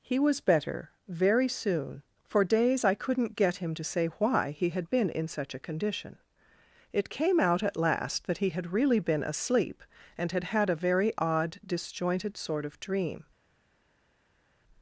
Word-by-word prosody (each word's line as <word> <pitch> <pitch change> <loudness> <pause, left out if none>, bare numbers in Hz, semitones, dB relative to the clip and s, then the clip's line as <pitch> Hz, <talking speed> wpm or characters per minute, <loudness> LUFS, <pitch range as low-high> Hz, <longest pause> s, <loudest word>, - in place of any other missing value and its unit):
He 255 0 -1
was 290 -1 +3
better 160 -5 +1 0.2
very 195 +8 +3
soon, 175 - -3 0.2
for 205 -2 +4
days 235 +6 +3
I 195 -2 +5
couldn't 250 -1 -2
get 180 -4 +2
him 170 -4 -4
to 160 - -7
say 165 +2 0
why 210 - +1
he 160 +4 -1
had 175 -1 -5
been 240 -7 +2
in 160 0 -3
such 140 -4 -6
a 130 - -8
condition. 165 +9 -5 0.7
It 200 - -1
came 340 +4 +2
out 175 - +3
at 200 - -1
last 165 -1 0
that 175 - -2
he 195 -1 +2
had 180 0 -6
really 240 +1 +4
been 160 -6 0
asleep 190 - 0 0.3
and 175 0 -2
had 180 -1 -2
had 210 0 +1
a 175 - +3
very 180 +6 +2
odd 165 +3 0
disjointed 180 +2 -3
sort 150 -4 -4
of 145 - -10
dream. 190 -5 -3
185 Hz, 170 wpm, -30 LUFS, 165-215 Hz, 0.7 s, I